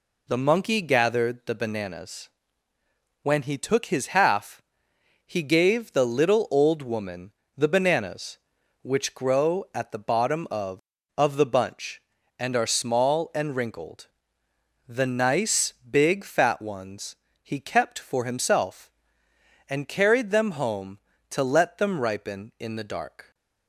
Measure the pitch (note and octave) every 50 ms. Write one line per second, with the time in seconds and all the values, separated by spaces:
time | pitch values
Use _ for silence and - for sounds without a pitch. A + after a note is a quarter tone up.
0 | _ _ _ _ _ _ B2+ B2 C3 C#3+ D#3 F#3+ F#3 - A3 A3 F3 C#3 C3+ A#2+
1 | A#2 A#2 A2+ A#2+ A#2 A#2+ B2 B2 _ - A#2 G#2 A#2+ A2 G#2+ G#2+ G#2 G2 E2+ E2
2 | F2 - - - - _ _ _ _ _ _ _ _ _ _ _ _ _ _ _
3 | _ _ _ _ _ C#3+ D3 D3 B2+ C#3 D3 C3 - - G#3 A#3 - - F#3 C#3
4 | A#2+ - - F#3 G3 C#3+ G2+ G#2 - - - _ _ _ _ _ _ _ _ _
5 | _ _ _ _ _ _ - F3+ D3+ C3 D#3+ E3 F3 F#3 A3 A#3+ A3 - _ C#3
6 | B2+ A#2+ A#2 C3 D#3 F3 G#3 A3+ - - C3+ C#3 D3 D#3 E3 D#3 C#3 A#2+ A2+ A2
7 | G2+ F#2 F2 F2+ F2+ G2+ _ _ _ _ _ C3 D3 D3+ E3+ F#3+ F#3 F#3 E3 C3
8 | G#2 F2+ F2 - - - - _ _ _ _ _ _ _ _ _ _ B2 C3 C3+
9 | - - _ - B2+ C3 C3 C3+ D3+ D#3+ F3 G3 F#3+ _ - A#2 A2+ _ - A2
10 | G2+ - A#2 A#2 A#2+ B2+ D3+ D#3+ E3+ - - G#2+ G2+ F#2+ F#2+ F#2+ _ _ _ _
11 | _ _ _ - D3 D3 C#3 C#3 D3 B2 A#2+ B2+ A2+ F#2+ - - - - - -
12 | _ _ _ _ _ _ _ - B2 B2+ B2 A#2+ A2+ - - - - A#2+ A#2 A#2+
13 | B2+ C#3 D3+ D#3+ E3 - - D3+ D3+ D3+ C3+ B2+ A#2+ A2+ - E2+ D#2+ D#2 D#2 -
14 | - _ _ _ _ _ _ _ _ _ _ _ _ _ _ _ _ - A#2 C3
15 | C3 B2+ B2 B2 B2+ B2+ C#3 F3 A3 G#3+ - - - - - _ _ A#2+ A2+ B2
16 | D3 D#3+ F#3+ G3+ - - - - C#3 A#2+ G2 - G#2+ G#2+ G2+ F#2+ F#2+ G2 G2 G2+
17 | - - - _ _ _ _ _ _ - C#3+ C#3 _ - - A#3 B3 - _ -
18 | - - - B2+ A#2 B2 B2 B2+ - - G#3 D#3 G2 F#2 - - - _ _ _
19 | _ _ _ _ _ _ _ _ _ _ _ _ _ - C#3 C#3+ C#3 - - F3+
20 | G3 G#3 A3+ B3+ B3 G3 G3 A3 A3 G#3+ E3 C#3 C#3 A#2 G#2+ G2 F#2+ G2 G2 _
21 | _ _ _ _ _ _ - - C3+ B2+ C3+ D#3+ F3 E3 _ - G#3 G3+ F#3+ D#3
22 | A#2+ A2+ G#2+ G2+ _ G#2 G2+ G2 G2+ A2+ _ _ A#2 A2+ A2 A2 G#2+ G2+ G#2 E2+
23 | D#2 C2+ _ - - _ _ _ _ _ _ _ _